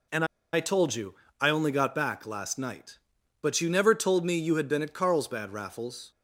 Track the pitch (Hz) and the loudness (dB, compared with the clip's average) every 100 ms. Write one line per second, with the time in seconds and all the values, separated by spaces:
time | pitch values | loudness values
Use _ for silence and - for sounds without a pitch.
0 | _ 156 160 _ _ 170 160 196 165 120 | _ -2 -2 _ _ -2 2 2 2 0
1 | 98 - _ _ 143 156 156 139 135 151 | -6 -12 _ _ 2 4 2 2 0 0
2 | 139 104 110 107 95 - 131 90 - - | -2 -4 -8 -8 -8 -6 -8 -8 -16 -20
3 | _ _ _ _ 151 - 165 180 208 220 | _ _ _ _ -4 -2 0 4 4 4
4 | 190 185 170 170 160 156 139 147 151 - | 2 2 2 -2 0 0 2 -2 -2 -2
5 | 185 165 123 117 101 104 98 - 120 - | 0 0 0 -8 -8 -8 -10 -8 -10 -10
6 | - _ | -18 _